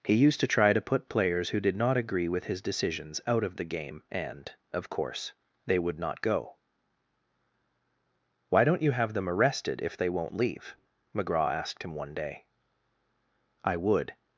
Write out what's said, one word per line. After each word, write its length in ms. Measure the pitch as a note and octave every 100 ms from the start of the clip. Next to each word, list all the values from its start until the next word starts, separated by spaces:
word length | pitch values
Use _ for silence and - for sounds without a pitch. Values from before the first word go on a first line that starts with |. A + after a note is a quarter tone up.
He 120 | -
used 240 | A2 C#3+ -
to 80 | C3
try 260 | - G#2
to 80 | G#2
put 280 | - C3+ -
players 420 | A2+ F#2+ F2 F2
who 80 | G#2+
did 160 | G2
not 220 | F#2 A#2+ C3
agree 300 | A2+ F#2+ E2+
with 180 | F2+
his 160 | - F#2
decisions 600 | - G2 F#2 D#2+ D#2 D#2 -
out 160 | A#2
of 140 | G2+ F2
the 80 |
game 360 | E2+ E2 C#2+ D2+ _
and, 420 | F#2 D2 C2+ - - _
of 160 | F2 -
course, 440 | - C#2 - - - _ _ -
they 100 | F#2
would 220 | E2+ D#2+
not 220 | E2 -
go. 340 | A2 F#2+ A#1 - _ _ _ _ _ _ _ _ _ _ _ _ _ _ _ _ _ _ _
"Why 140 | F#2
don't 180 | B2+ F3+
you 120 | D3+
have 200 | B2 A2+
them 160 | G#2+ F#2
arrested 500 | F2+ C3 - - C2
if 160 | -
they 140 | - F2+
won't 280 | F2+ E2 F#2+
leave?" 380 | A#2+ - - - _ _ _
McGraw 400 | G#2+ F2 E2 D2+
asked 300 | D2+ - -
him 100 | F#2
one 220 | D2+ C#2+
day. 300 | D#2 D2 - _ _ _ _ _ _ _ _ _ _ _ _
"I 140 | -
would." 380 | F2 F#2+ F#2+ B1+ - _